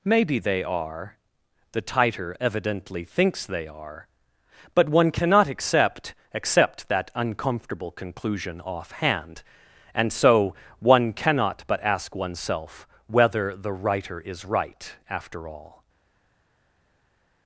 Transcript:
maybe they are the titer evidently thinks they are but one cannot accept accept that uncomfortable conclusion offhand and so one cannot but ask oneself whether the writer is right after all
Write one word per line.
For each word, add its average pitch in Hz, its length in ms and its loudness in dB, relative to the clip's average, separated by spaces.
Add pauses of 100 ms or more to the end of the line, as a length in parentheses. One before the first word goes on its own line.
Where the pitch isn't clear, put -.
maybe 190 360 2
they 92 240 0
are 82 540 -6 (560)
the 113 80 -2
titer 110 580 -2
evidently 101 640 -4
thinks - 400 -2
they 85 220 -6
are 76 400 -16 (680)
but 160 160 4
one 165 220 6
cannot 180 360 4
accept - 680 0 (180)
accept - 560 2
that 95 240 -2
uncomfortable 110 800 -4
conclusion 92 680 -8
offhand 85 840 -6 (500)
and 113 180 2
so 110 440 6 (240)
one 120 340 6
cannot 123 540 0
but 101 160 -2
ask 104 320 -2
oneself 87 720 -6 (200)
whether 107 500 2
the 101 160 -6
writer 95 480 -4
is 87 240 -12
right 95 500 -4 (140)
after 85 400 -10
all 78 340 -18 (1600)